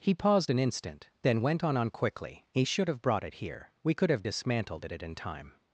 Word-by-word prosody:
He 195 - +3
paused 200 -4 +4
an 125 - +3
instant, 120 - -2
then 115 -3 +4
went 155 +6 +2
on 155 -5 +2
on 115 -2 +1
quickly. - - -5
"He 130 - +4
should 190 +7 +1
have 140 -8 -2
brought - - +1
it - - -10
here. - - -10
We 160 +1 +3
could 185 +1 +2
have 135 -11 +2
dismantled 110 -6 -3
it 85 - -9
in 80 -1 -9
time. - - -10
130 Hz, 230 wpm, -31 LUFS, 115-165 Hz, -, paused